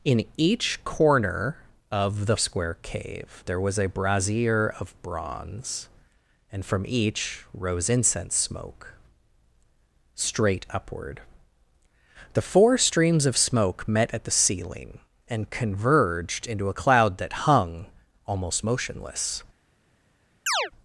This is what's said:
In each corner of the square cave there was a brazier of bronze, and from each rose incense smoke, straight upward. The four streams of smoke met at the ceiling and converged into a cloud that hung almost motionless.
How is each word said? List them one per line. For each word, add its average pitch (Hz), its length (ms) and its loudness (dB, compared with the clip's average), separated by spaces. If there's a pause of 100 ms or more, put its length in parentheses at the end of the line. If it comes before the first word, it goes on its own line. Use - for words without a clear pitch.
In 120 220 4 (100)
each - 480 0
corner 117 720 2 (340)
of 104 340 0
the 104 120 4
square 85 460 -2
cave - 640 -10
there 90 120 -2
was 98 200 0
a 98 100 2
brazier 104 880 0
of 98 220 -8
bronze, 85 880 -8 (640)
and 98 120 -8
from 95 240 -2
each 110 580 -2 (100)
rose 90 340 -2
incense 113 460 0
smoke, - 580 -6 (1200)
straight - 560 0
upward. - 520 -10 (1120)
The 110 80 2
four 233 340 6
streams 165 480 4
of 131 100 2
smoke - 520 0
met 110 260 2
at 113 120 -6
the - 60 -6
ceiling 90 680 -2 (280)
and 110 220 -4
converged 101 960 0
into 101 240 -4
a 95 60 -4
cloud 113 420 4
that - 160 -6
hung 98 540 2 (400)
almost 95 400 -4
motionless. - 800 -6 (1400)